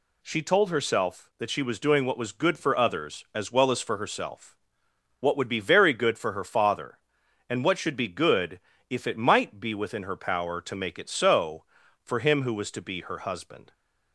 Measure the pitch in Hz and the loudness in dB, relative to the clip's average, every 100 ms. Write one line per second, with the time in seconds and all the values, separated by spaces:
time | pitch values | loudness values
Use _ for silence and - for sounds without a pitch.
0 | _ _ - 160 151 190 208 156 - 110 | _ _ -6 -6 2 2 4 0 2 2
1 | 92 - _ _ 117 - 127 110 143 147 | 2 -4 _ _ -6 -4 -4 -2 2 2
2 | 127 123 110 - 160 160 143 123 117 90 | 2 -4 -6 0 0 2 0 2 2 0
3 | 76 - - 107 98 123 135 120 - 101 | -8 -12 -8 -8 0 4 4 2 -2 -6
4 | 101 - 82 - - _ _ _ _ _ | -6 -6 -8 -8 -20 _ _ _ _ _
5 | _ _ 131 139 120 117 101 185 185 113 | _ _ 0 0 -2 -4 4 6 6 4
6 | 120 113 113 98 90 117 104 90 67 - | 0 0 -6 -6 -4 2 2 2 -6 -18
7 | _ _ _ _ _ 123 143 190 165 131 | _ _ _ _ _ 0 0 0 -2 -4
8 | 117 87 165 107 87 90 _ _ _ 127 | -6 0 2 2 0 -8 _ _ _ -6
9 | 123 110 123 226 240 104 113 101 101 107 | -4 0 4 4 2 -8 -8 -4 -6 -6
10 | 95 92 - 90 87 87 - 98 92 - | -8 -8 -4 -2 -2 -6 -8 -6 -6 -8
11 | - - 190 135 82 78 _ _ _ _ | -10 0 4 4 2 -10 _ _ _ _
12 | - 120 135 147 127 104 101 - 92 92 | -6 0 2 2 0 -4 -6 -8 -10 -10
13 | - 85 - 90 - - - _ _ _ | -10 -10 -8 -8 -10 -20 -20 _ _ _
14 | _ | _